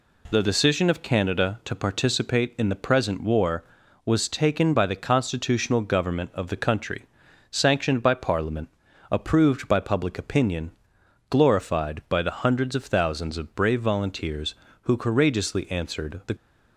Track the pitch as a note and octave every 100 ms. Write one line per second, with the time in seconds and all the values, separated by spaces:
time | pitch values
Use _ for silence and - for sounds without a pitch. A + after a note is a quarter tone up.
0 | _ _ - G#2+ G2+ F#2 D3 D3 F3+ D#3+
1 | - A2+ F#2+ F2+ F#2+ G#2+ - G#2 G2 -
2 | B2+ - A2+ B2 A#2+ - G#2+ G2 - C3
3 | G#2 F#2 G2 A2+ F2 E2 _ _ _ _
4 | - A2+ - - D3+ D3+ E3 C3+ G2 F#2+
5 | - B2+ B2 B2+ - A#2+ - A#2+ G2+ F#2+
6 | F2+ F2 F2 - F2 - - G#2+ - -
7 | - _ _ _ _ - C#3+ C#3 - C3
8 | B2 B2+ - E2 D#2+ D#2 D#2 _ _ _
9 | - G2+ - D#3+ D#3 B2 - G2 - G2
10 | F2+ - - D3 A2+ E2 E2 _ _ _
11 | _ _ _ C3 D3 G2 - E2 D2+ D2+
12 | _ F2+ E2+ - B2+ B2+ C3 C3 - G2
13 | E2 D#2 E2 D#2+ D2+ - G2+ B2 A2+ G2+
14 | G2 - D#2+ D2+ D#2 - - _ - A#2+
15 | A#2+ A2+ D#3 A2+ F#2+ G2 E2+ F2+ E2 -
16 | D#2 F#2 - G2+ _ _ _